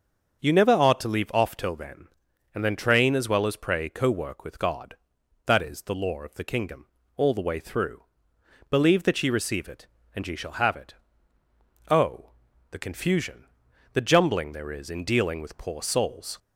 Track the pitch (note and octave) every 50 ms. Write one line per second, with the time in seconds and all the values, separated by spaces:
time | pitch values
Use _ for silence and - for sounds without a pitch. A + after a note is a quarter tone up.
0 | _ _ _ _ _ _ _ _ - C#3+ D#3+ F#3 G#3 A#3 A#3+ F3 C#3+ C3+ B2+ -
1 | - A#2 G#2+ G#2+ G#2 - - A2+ A2+ - - - - F#2 E2 D2+ D2 C#2 C2 -
2 | - _ _ _ _ _ _ _ _ _ _ G#2+ G#2+ G#2+ G#2 - - A#2+ A#2 A#2
3 | B2 C3 C#3 C3+ B2 G#2+ G#2+ G2+ G#2 G#2+ - - - - F#2 D#2+ D#2+ D#2 _ -
4 | C3 C3 A2+ F2+ D2+ C#2 C2 - - D2+ - - - F2+ D#2 - B2 - - _
5 | _ _ _ _ _ _ _ _ _ - A#2 G#2 E2+ - D2 - _ - G2+ F#2+
6 | G2 F#2 D#2+ C#2+ D2 - _ - F2 - - B2 G#2 E2+ D#2+ - - _ _ _
7 | _ _ _ - C#3+ C#3+ B2 G#2+ F2 E2+ E2 D#2+ - - - A#2+ G2 - B1 -
8 | _ _ _ _ _ _ _ _ _ _ _ _ - _ - C#3 D3 E3 F#3 F#3+
9 | - - E3+ - - C3+ A#2+ A2+ - - A2+ F2+ - - - - - _ _ _
10 | _ _ _ G2 F#2 F2 E2 - - D#2+ - - A#2+ A2+ - D2+ - - - _
11 | _ _ _ _ _ _ _ _ _ _ _ _ _ _ _ _ _ - D3+ D#3+
12 | B2+ D#2+ B1 - - _ _ _ _ _ _ _ _ _ - - - G#2 - -
13 | - F3 F#3 F3 - - B2+ B2 - _ _ _ _ _ _ _ _ _ _ C3
14 | A#2 A2+ D3+ F3 F3+ D#3 A2 F2+ D#2 D2+ D2 D2+ D2 D2 D2 D2 C#2 D2 E2+ F2
15 | F2 F2 D#2+ D#2+ G2+ E2+ E2 D#2+ D#2 D2 - - - F#2 D#2+ D2+ - - - B2+
16 | A2 D#2 B1+ - - - - - _ _ _